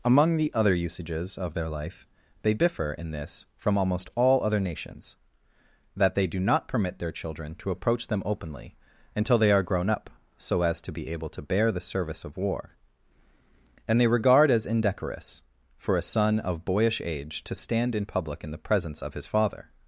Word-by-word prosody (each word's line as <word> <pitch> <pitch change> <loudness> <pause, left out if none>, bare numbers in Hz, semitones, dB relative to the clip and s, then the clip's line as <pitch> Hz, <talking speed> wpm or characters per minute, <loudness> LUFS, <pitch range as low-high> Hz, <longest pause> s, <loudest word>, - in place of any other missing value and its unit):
Among 145 +7 +6
the 155 -1 +1
other 110 -4 +5
usages 85 +1 -3
of 90 -4 -4
their 80 -2 -3
life, 75 +1 -8 0.3
they 110 0 +2
differ 80 - +1
in 85 +1 -8
this 75 -1 -5
from 105 -1 +1
almost 90 -1 0
all 130 +2 +5
other 105 0 +2
nations; 90 -5 -6 0.8
that 95 -1 +3
they 100 - +3
do 90 +1 -4
not 95 - +2
permit 95 -4 -1
their 85 -1 -4
children 80 -1 -8
to - - -5
approach 115 +6 0
them 105 -3 -1
openly 85 -8 -6 0.4
until 110 +3 +4
they 110 -2 +5
are 100 -1 +6
grown 90 +2 0
up 110 - -1 0.3
so 90 - 0
as 85 -1 +1
to - - -7
be - - -7
able 80 -1 -5
to - - -9
bear 105 +9 +2
the 90 - -4
service 85 -3 -3
of 75 - -12
war; 95 +1 -4 1.1
and 110 +1 +5
they 120 - +6
regard 130 +5 +6
as 115 -3 +3
indecorous 110 -3 -2 0.3
for - - 0
a - - +1
son 110 0 +3
of 90 -5 -4
boyish 110 +5 +2
age 75 -2 -5
to - - -6
stand 120 +1 +1
in 105 -2 -1
public 80 -8 -4
in 75 - -7
the 75 - -11
presence 75 -3 0
of - - -7
his - - -5
father. 110 -1 0
95 Hz, 195 wpm, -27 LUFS, 85-110 Hz, 1.1 s, Among